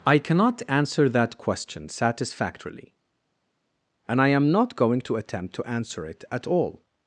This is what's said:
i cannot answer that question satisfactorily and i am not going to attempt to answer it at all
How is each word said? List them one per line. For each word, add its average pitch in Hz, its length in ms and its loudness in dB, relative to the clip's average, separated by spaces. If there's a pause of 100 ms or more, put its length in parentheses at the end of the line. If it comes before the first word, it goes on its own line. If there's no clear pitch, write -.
i 143 120 6
cannot 196 500 2
answer 143 420 2
that 120 280 2
question - 500 -6
satisfactorily - 1040 -6 (1160)
and 120 140 2
i 135 80 6
am 139 220 4
not 233 260 0
going 123 240 2
to 123 160 -4
attempt 92 400 -8
to - 80 -6
answer 117 420 -6
it 80 240 -14
at 123 160 -8
all 160 360 -2 (240)